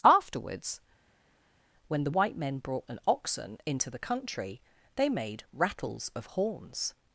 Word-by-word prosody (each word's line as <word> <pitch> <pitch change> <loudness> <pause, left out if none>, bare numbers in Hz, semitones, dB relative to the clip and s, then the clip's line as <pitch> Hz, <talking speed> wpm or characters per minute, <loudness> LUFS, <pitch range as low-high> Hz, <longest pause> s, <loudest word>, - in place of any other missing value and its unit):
Afterwards, 395 - +7 1.1
when 150 -2 +2
the 145 - +1
white 195 +8 +4
men 135 -2 -2
brought 130 0 -3
and - - -7
oxen 105 +2 +2
into 135 -3 +1
the 125 - -8
country, 250 - -3 0.3
they 275 +1 +5
made 110 - -2
rattles - - 0
of - - -6
horns. 205 +4 -1
145 Hz, 135 wpm, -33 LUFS, -, 1.1 s, Afterwards